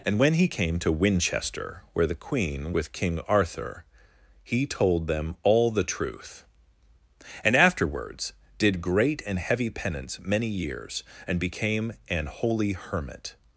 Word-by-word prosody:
And 100 +1 +1
when 140 +6 +6
he 180 +2 +5
came 85 - -1
to 80 - +1
Winchester, 90 +1 0
where - - +3
the - - -4
Queen 70 +4 -3
with - - -2
King 85 -2 -2
Arthur, 100 -4 0 0.6
he 125 +4 0
told 85 - +1
them 80 +1 -3
all 115 +3 +5
the 110 - +1
truth; - - -6 1.0
and - - +7
afterwards - - +3 0.3
did 105 -4 +3
great 95 - +2
and 100 -2 -2
heavy 120 +6 0
penance 75 - -6
many 105 +5 0
years, 100 -5 -5 0.2
and 90 - -1
became 110 +5 -1 0.2
an 85 -5 -1
holy 110 - -1
hermit. 90 -6 -7
95 Hz, 140 wpm, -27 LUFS, 85-110 Hz, 1.0 s, and